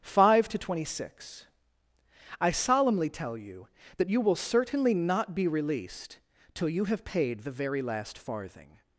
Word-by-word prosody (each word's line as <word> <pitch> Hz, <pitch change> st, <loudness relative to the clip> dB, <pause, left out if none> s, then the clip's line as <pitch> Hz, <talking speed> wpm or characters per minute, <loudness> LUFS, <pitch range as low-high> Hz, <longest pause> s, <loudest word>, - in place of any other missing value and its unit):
Five 220 Hz, +2 st, +6 dB
to 215 Hz, -, -3 dB
twenty 170 Hz, -6 st, -5 dB
six -, -, -14 dB, 0.9 s
I 175 Hz, +1 st, +3 dB
solemnly 250 Hz, -, +3 dB
tell 115 Hz, -6 st, -7 dB
you 95 Hz, -4 st, -15 dB, 0.3 s
that 185 Hz, 0 st, 0 dB
you 235 Hz, +4 st, +2 dB
will 200 Hz, -7 st, +3 dB
certainly 250 Hz, -, +2 dB
not 180 Hz, +2 st, 0 dB
be 185 Hz, -1 st, 0 dB
released 150 Hz, -, -5 dB, 0.3 s
till 165 Hz, -3 st, -2 dB
you 185 Hz, +6 st, -1 dB
have 215 Hz, -1 st, -3 dB
paid 120 Hz, -, -2 dB
the 145 Hz, -, -8 dB
very 140 Hz, +1 st, -3 dB
last 110 Hz, -4 st, -6 dB
farthing. 105 Hz, -6 st, -11 dB
175 Hz, 155 wpm, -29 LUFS, 135-210 Hz, 0.9 s, Five